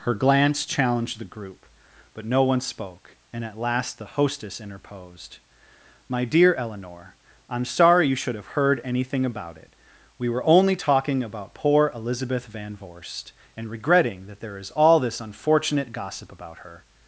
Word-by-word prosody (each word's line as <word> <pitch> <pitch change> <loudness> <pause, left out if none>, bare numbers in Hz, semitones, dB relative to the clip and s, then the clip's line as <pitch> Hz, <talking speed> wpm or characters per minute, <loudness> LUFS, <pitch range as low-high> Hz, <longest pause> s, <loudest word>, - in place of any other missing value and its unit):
Her 120 - -1
glance 140 +4 +3
challenged 120 -5 -1
the 115 - -10
group, 95 -3 -15 0.5
but 110 - -12
no 130 +4 +2
one 130 -1 +2
spoke 100 -7 -10
and 115 -1 -7
at 110 -1 -12
last 120 +1 -3
the - - -15
hostess 140 -8 -2
interposed. 95 -4 -16 0.7
"My 125 0 -2
dear 175 +7 +5
Eleanor, 95 -7 -10 0.3
I'm 120 0 -4
sorry 170 +3 +5
you 135 -1 +1
should 125 -3 -4
have 100 -1 -15
heard 140 -1 +2
anything 130 +1 -2
about 95 -10 -7
it. 80 - -24 0.4
We 120 -1 -3
were 120 +1 -3
only 185 +4 +6
talking 135 -4 +1
about 105 -4 -10
poor 150 0 +3
Elizabeth 125 +2 -5
Van 105 -2 -11
Vorst, 90 -3 -12 0.2
and 115 0 -9
regretting 115 - +1
that 105 -1 -16
there 105 -3 -11
is 100 0 -11
all 160 +1 +6
this 120 -3 -3
unfortunate 145 +4 -1
gossip - - -10
about 80 +1 -16
her. 85 -4 -19
120 Hz, 165 wpm, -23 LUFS, 105-140 Hz, 0.7 s, only